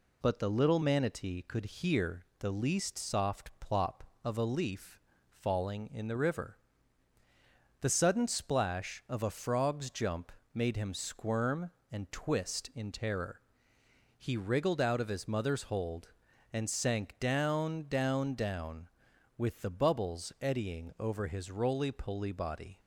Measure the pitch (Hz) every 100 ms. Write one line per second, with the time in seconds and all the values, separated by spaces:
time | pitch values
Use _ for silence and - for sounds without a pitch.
0 | _ _ 123 - 101 107 147 165 151 143
1 | 120 - 98 90 - 117 101 - 180 135
2 | 85 87 - _ 101 98 127 190 - -
3 | - 107 98 98 - - - 101 90 -
4 | - _ 120 110 117 139 143 95 - -
5 | _ _ _ - 104 92 95 104 107 131
6 | 110 117 156 - - - _ _ _ _
7 | _ _ _ _ _ _ _ _ 135 -
8 | 170 208 240 - - 135 98 90 - -
9 | - 123 107 - - 123 139 147 131 -
10 | 107 85 85 - _ 120 120 104 101 90
11 | - - 110 113 120 151 175 _ _ 107
12 | 98 - - 131 90 - - 131 104 -
13 | 110 98 90 - _ _ _ _ _ _
14 | _ _ - 117 98 131 185 160 120 120
15 | 110 98 - 107 127 139 - 104 85 82
16 | - _ _ _ _ 113 110 - 127 113
17 | 98 - 123 139 151 151 160 160 147 135
18 | 131 135 135 120 104 92 80 80 85 _
19 | _ _ _ - 117 - 101 90 147 139
20 | 92 85 - - 135 127 98 82 85 -
21 | 110 104 98 98 90 95 123 135 143 135
22 | - 101 101 92 85 78 - 92